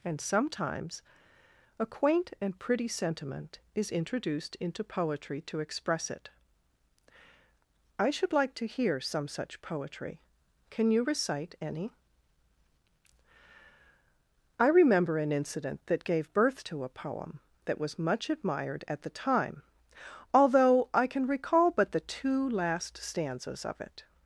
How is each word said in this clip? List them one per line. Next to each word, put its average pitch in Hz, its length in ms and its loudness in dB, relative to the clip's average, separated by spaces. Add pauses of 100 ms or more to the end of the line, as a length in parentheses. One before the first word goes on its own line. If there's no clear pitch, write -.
And 160 160 -4
sometimes 196 800 -2 (760)
a 220 60 0
quaint 320 540 0
and 190 180 -4
pretty 240 300 -2
sentiment 151 720 -6 (160)
is 208 160 -2
introduced 160 680 -4
into 175 260 -6
poetry 151 580 -4
to - 180 -8
express - 520 -4
it." - 180 -12 (1700)
"I 208 100 4
should 339 240 -2
like 277 220 2
to 233 120 -4
hear 196 320 0
some 147 280 -4
such - 340 -10
poetry. - 600 -8 (480)
Can 226 220 2
you 226 140 4
recite 175 580 -4
any?" 156 300 -6 (2750)
"I 233 80 6
remember 196 520 6
an 151 140 0
incident 147 540 -4
that 165 180 0
gave 160 280 0
birth 254 320 2
to 139 200 -8
a 127 40 -8
poem - 520 -10 (240)
that - 140 -2
was 151 200 -6
much 175 320 -2
admired 143 580 -4
at 151 140 -6
the 151 80 -8
time, 233 520 -2 (680)
although 254 640 6
I 254 120 4
can 262 200 -2
recall 330 440 4
but 208 220 2
the 160 80 0
two 269 480 -2
last 175 500 -2
stanzas 135 680 -6
of - 160 -6
it. - 240 -14 (200)